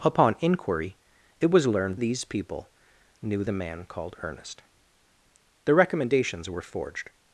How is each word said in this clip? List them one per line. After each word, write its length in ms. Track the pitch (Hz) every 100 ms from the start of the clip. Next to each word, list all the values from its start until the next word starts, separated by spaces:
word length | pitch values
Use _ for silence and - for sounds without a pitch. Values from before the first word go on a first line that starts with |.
Upon 320 | 156 160 123 117
inquiry, 580 | 165 180 - 82 85 - _ _ _ _
it 120 | 165
was 160 | 180 135
learned 320 | 101 95 95
these 240 | 117 127
people 460 | - 107 92 73 - _ _ _ _ _
knew 220 | 110 101
the 100 | 101
man 340 | 98 87 82 90
called 300 | - 85 -
Ernest. 400 | 85 69 - - _ _ _ _ _ _ _ _ _ _ -
The 80 |
recommendations 760 | 156 175 170 127 135 120 85 85
were 140 | 87
forged. 480 | - 95 73 - - _ _